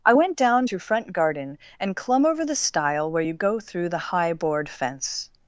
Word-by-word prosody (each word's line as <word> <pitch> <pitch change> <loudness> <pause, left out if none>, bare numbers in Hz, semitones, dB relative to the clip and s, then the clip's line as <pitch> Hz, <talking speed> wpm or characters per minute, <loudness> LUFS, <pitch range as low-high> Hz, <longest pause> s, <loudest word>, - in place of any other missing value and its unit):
I 225 - +8
went 335 +6 +5
down 250 -1 +4
to 200 -6 -3
front 220 +2 -2
garden 150 -5 -1 0.2
and 195 -1 -3
clumb 260 +4 +3
over 320 0 +2
the 300 -1 -2
stile 150 - +1
where 165 0 0
you 160 0 -2
go 200 +6 0
through 175 -4 -5
the 170 - -2
high 170 -1 0
board 155 -2 -2
fence. 130 - -4
175 Hz, 210 wpm, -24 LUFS, 155-240 Hz, 0.2 s, I